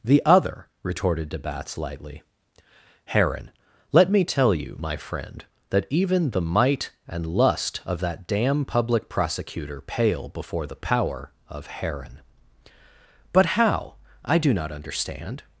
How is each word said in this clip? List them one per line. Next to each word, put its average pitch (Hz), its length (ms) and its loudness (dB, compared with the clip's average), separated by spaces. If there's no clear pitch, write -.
"The 135 220 6
other?" 151 420 4
retorted 82 460 -2
de 80 80 -6
Batz 73 400 -8
lightly. 71 460 -10
"Heron? - 460 0
Let 175 180 8
me 202 140 4
tell 127 320 4
you, 67 240 -6
my 78 180 -4
friend, - 480 -10
that 98 200 2
even 180 420 2
the 98 100 0
might 110 500 2
and 85 180 -6
lust 90 600 0
of 90 140 -2
that 85 280 -4
damn 131 380 0
Public 117 440 0
Prosecutor 76 720 -4
pale 90 480 0
before 82 360 -6
the 76 100 -10
power 82 560 -2
of 71 200 -10
Heron!" 69 540 -8
"But 180 140 6
how? 202 380 0
I 156 120 2
do 147 160 4
not 78 180 -2
understand." 78 720 -8